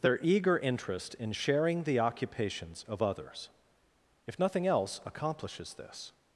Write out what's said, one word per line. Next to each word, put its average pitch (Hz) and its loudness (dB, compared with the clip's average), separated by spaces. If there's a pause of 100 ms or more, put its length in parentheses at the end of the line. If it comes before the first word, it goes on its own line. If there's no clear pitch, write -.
Their 127 4
eager 180 4
interest 120 -2
in 110 -4
sharing 160 2
the 143 2
occupations 107 -2
of 104 -2
others, - -2 (760)
if - -12
nothing 185 2
else, 113 2
accomplishes - -6
this. - -14 (240)